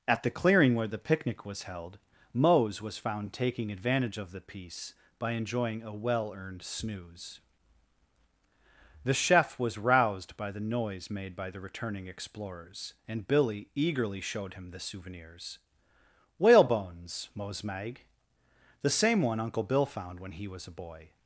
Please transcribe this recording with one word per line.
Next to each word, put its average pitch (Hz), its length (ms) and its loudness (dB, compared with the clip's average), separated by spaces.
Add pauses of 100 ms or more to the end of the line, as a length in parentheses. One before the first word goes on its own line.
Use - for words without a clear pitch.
At 120 160 2
the 120 80 2
clearing 170 440 6
where 113 120 0
the 104 100 -6
picnic - 480 -2
was 101 180 -8
held, 90 340 -10 (360)
Mose 127 480 6
was 107 160 -8
found 104 360 -4
taking 120 380 -2
advantage 117 460 -2
of 95 140 -8
the 92 100 -10
peace - 520 -12 (240)
by 117 140 -2
enjoying 113 520 -2
a 110 100 -10
well 110 420 -2
earned 95 280 -10
snooze. 90 760 -10 (1600)
The 127 100 2
chef - 440 4
was 113 200 -2
roused 110 600 4
by 104 140 -4
the 98 80 -8
noise 107 500 -4
made 95 260 -8
by 95 160 -8
the 95 80 -12
returning 98 480 -8
explorers 90 840 -12 (140)
and 110 200 -6
Billy 117 480 2
eagerly 127 460 -2
showed 98 340 -8
him 90 180 -12
the 82 80 -14
souvenirs. 85 800 -12 (800)
"Whale 214 240 10
bones, 92 720 -2
Mose 101 280 -6
mag 107 420 -6 (760)
the 143 80 2
same 214 320 4
one 113 180 2
Uncle 113 240 -2
Bill 135 220 4
found 90 340 -8
when 95 140 -10
he 101 140 -8
was 92 200 -12
a 95 40 -14
boy." 82 380 -12 (160)